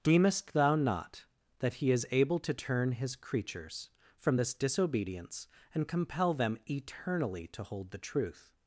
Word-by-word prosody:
Deemest 190 +5 +6
thou 145 0 +6
not 120 - -1 0.3
that 125 -1 0
He 135 -3 +3
is 125 -2 +2
able 135 +7 +4
to 155 -1 -2
turn 125 -2 0
His 130 +1 -4
creatures 95 - -6 0.3
from 125 - +3
this 125 0 +2
disobedience 125 - -1 0.3
and 155 -1 0
compel 175 +1 +1
them 115 -5 0
eternally 140 - -3
to 105 - -10
hold 100 -2 -9
the - - -9
Truth?" - - -4
130 Hz, 150 wpm, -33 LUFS, 115-155 Hz, 0.3 s, Deemest